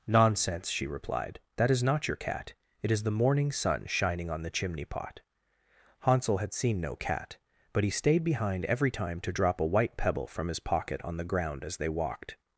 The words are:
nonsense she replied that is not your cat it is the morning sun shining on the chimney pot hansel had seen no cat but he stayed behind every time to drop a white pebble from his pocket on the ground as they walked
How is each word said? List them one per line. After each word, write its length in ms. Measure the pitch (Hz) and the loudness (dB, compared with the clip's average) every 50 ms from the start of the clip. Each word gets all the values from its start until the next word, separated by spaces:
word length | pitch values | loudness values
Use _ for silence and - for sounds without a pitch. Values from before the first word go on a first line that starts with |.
| _ | _
nonsense 600 | - 110 113 113 110 104 - - - 87 82 - - | 4 6 8 8 6 6 2 0 -2 -2 -4 -6 -6
she 180 | - - - | -6 -4 -4
replied 520 | 71 71 69 - - - 60 - - - - _ _ _ | -4 -6 -6 -6 -4 -4 -4 -4 -6 -10 -16 _ _ _
that 120 | - 120 127 | 2 4 4
is 140 | 135 123 123 | 4 4 4
not 240 | 135 143 151 - | 2 2 2 0
your 100 | - 151 | -4 -4
cat 360 | - - - - - - - - _ _ _ _ _ | -4 -2 -4 -4 -4 -6 -12 -16 _ _ _ _ _
it 80 | - 110 | 0 0
is 140 | 113 104 107 | 0 2 2
the 80 | 110 | 0
morning 400 | 107 110 117 131 143 143 143 143 | 2 4 4 4 4 4 2 0
sun 340 | - - - 92 76 57 50 | -2 0 0 0 0 0 -2
shining 440 | - - - 101 90 87 85 85 82 | -4 -2 0 0 0 0 -2 -4 -4
on 120 | 80 80 | -4 -4
the 80 | 82 80 | -4 -4
chimney 340 | - - 101 90 85 76 73 | -4 -2 -2 -2 -4 -6 -6
pot 360 | - - - - - - - _ _ _ _ _ _ _ _ _ _ _ _ _ - _ _ | -6 -6 -8 -8 -8 -12 -20 _ _ _ _ _ _ _ _ _ _ _ _ _ -20 _ _
hansel 360 | - 131 127 127 - - 104 92 | 2 2 4 4 4 0 0 0
had 140 | 104 98 - | 0 -4 -4
seen 280 | - - 120 110 92 | -2 0 0 0 0
no 140 | 80 69 60 | -2 -4 -4
cat 420 | - - - 82 - - _ - _ _ _ _ _ _ _ | -4 -4 -2 -2 -4 -4 _ -16 _ _ _ _ _ _ _
but 100 | _ 107 101 | _ 0 0
he 60 | 101 | 2
stayed 320 | - - - 147 156 175 160 | -2 2 2 4 4 4 2
behind 400 | 170 151 113 113 101 95 92 90 | 0 0 0 0 0 0 -2 0
every 240 | - 117 127 139 131 | 0 0 2 2 0
time 300 | - - 101 87 85 87 | 0 -2 -4 -4 -4 -4
to 120 | - 95 | -4 -4
drop 260 | 87 98 98 87 85 - | 0 2 2 2 2 2
a 40 | 80 | 0
white 320 | 80 90 107 120 - - | 2 4 2 2 2 0
pebble 300 | - - 92 80 69 65 | 0 0 0 0 0 -6
from 220 | - - - 80 87 | -6 -6 -4 -4 -4
his 120 | 80 - | -4 -6
pocket 400 | _ - 87 80 - - 76 - | _ -2 -2 -2 0 -4 -8 -6
on 140 | - 80 85 | -6 -6 -6
the 80 | 82 85 | -6 -4
ground 400 | 90 95 90 85 78 73 69 - | -2 -2 -2 -2 -2 -6 -6 -8
as 120 | 78 - | -8 -6
they 120 | - 76 80 | -4 -4 -2
walked 480 | 78 82 80 64 60 - - - - _ _ _ _ | -2 -2 -2 -4 -4 -8 -12 -16 -16 _ _ _ _